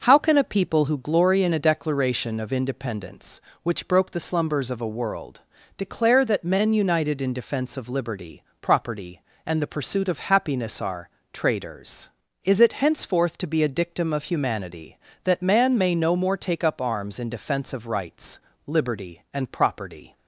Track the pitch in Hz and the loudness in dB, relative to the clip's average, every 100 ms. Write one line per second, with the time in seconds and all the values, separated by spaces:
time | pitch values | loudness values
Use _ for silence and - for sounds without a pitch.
0 | - 285 - 294 - 208 185 156 143 147 | 6 6 6 2 4 0 2 2 2 0
1 | 135 165 180 190 180 160 156 156 160 143 | 0 2 4 4 2 2 2 2 -2 0
2 | 131 123 120 110 110 131 131 123 135 107 | 0 0 -4 -4 -2 -2 -2 -4 -6 -6
3 | 95 - - - _ - 170 170 - 185 | -8 -14 -20 -20 _ -6 -4 -4 2 2
4 | 185 175 - 180 160 147 123 117 113 107 | 2 -6 -2 0 0 0 -2 -4 -4 -4
5 | 113 90 67 - _ _ _ - 196 - | -4 -4 -10 -18 _ _ _ -10 -10 0
6 | 226 254 233 214 170 190 214 214 190 165 | 4 4 4 0 0 0 2 2 2 2
7 | 151 139 131 127 - 135 127 - 120 135 | 0 -2 -2 -4 -4 -4 -4 -8 -4 -4
8 | 120 101 87 73 _ _ - 147 - 104 | -4 -8 -10 -14 _ _ 2 2 2 -8
9 | 90 90 _ _ - 160 147 151 - 196 | -10 -14 _ _ -4 -2 -2 -4 -2 -2
10 | 190 165 - 196 160 131 113 - 104 90 | 0 -4 0 0 2 -4 -4 -4 -6 -6
11 | 87 _ _ - 139 107 90 73 69 - | -12 _ _ -2 0 0 -6 -14 -18 -18
12 | - _ _ _ - 196 233 - 294 311 | -20 _ _ _ 0 6 4 6 0 0
13 | - 175 170 - 151 160 151 131 170 - | -2 0 0 -2 -2 0 0 0 -4 -2
14 | 165 151 - 160 135 110 92 85 78 _ | -2 -2 -2 -2 0 -2 -6 -10 -16 _
15 | - _ - 180 185 214 254 247 185 170 | -20 _ -2 0 2 2 4 2 2 2
16 | 160 180 185 190 - 170 160 - 127 107 | 2 2 0 -2 -2 0 0 0 -4 -2
17 | 101 104 120 113 - 139 135 127 113 107 | -4 -6 -6 -6 -4 -4 -4 -10 -4 -4
18 | 90 _ - - _ _ - 160 123 104 | -4 _ -20 -20 _ _ -2 -2 0 -6
19 | 92 82 _ 143 131 - 131 - 95 80 | -8 -14 _ -6 -6 0 0 0 -12 -12
20 | 69 _ | -18 _